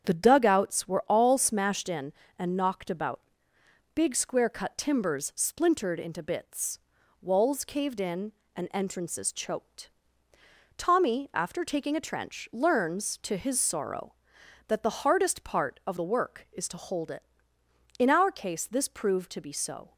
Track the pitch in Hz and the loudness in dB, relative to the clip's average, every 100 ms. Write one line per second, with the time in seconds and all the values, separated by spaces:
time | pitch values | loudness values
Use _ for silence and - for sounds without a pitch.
0 | - 170 - 277 226 190 - - - 185 | 0 4 8 8 8 6 4 -4 -2 -4
1 | - 214 247 262 - 208 196 190 - 160 | 2 4 6 4 2 0 0 -2 -4 -6
2 | 139 _ _ - 180 185 185 190 - 165 | -6 _ _ -6 -4 0 0 -2 -8 -4
3 | 147 - _ _ _ _ _ _ _ - | -4 -6 _ _ _ _ _ _ _ 0
4 | 320 247 - 247 233 - 185 - - 277 | 0 0 0 2 2 0 -6 -4 0 0
5 | 190 139 - - - - 339 320 190 165 | 0 -2 -6 -4 -6 2 2 2 0 -4
6 | - 165 156 151 - - - - _ _ | -6 -8 -4 -6 -6 -8 -8 -8 _ _
7 | _ _ 170 190 240 277 - 285 285 220 | _ _ 0 2 2 0 -4 -4 -4 -2
8 | 185 175 214 _ _ - 180 196 190 - | -4 -4 -6 _ _ -10 -6 -4 -4 -4
9 | 170 - - - - 165 _ - - _ | -6 -6 -6 -6 -6 -8 _ -20 -20 _
10 | _ _ _ _ - _ _ - - 359 | _ _ _ _ -20 _ _ -4 4 6
11 | 320 240 277 - 170 - 339 294 294 302 | 4 2 -4 -4 -4 -4 -2 -2 0 -4
12 | - 139 98 - - 226 320 285 165 180 | -4 -8 -8 -10 -12 0 2 2 0 -2
13 | - - - 190 247 247 - 160 131 - | -6 -8 -6 -4 -2 0 0 -2 -4 -8
14 | - _ _ _ - - - 220 220 - | -10 _ _ _ -20 -20 -4 0 0 0
15 | 277 359 359 - - 185 139 - - 180 | 2 4 2 -2 -2 -2 -2 -4 -8 -6
16 | 170 240 - - - - - 175 - 180 | -2 -2 -2 -8 -16 -10 -8 -10 -8 -6
17 | 156 143 _ _ _ _ _ _ _ - | -6 -12 _ _ _ _ _ _ _ 0
18 | 254 320 392 - 190 165 - 240 269 - | 4 6 4 0 -8 -6 -4 -4 -4 -2
19 | 208 185 175 - 151 - - 135 - | 0 0 -2 -12 -8 -8 -6 -8 -14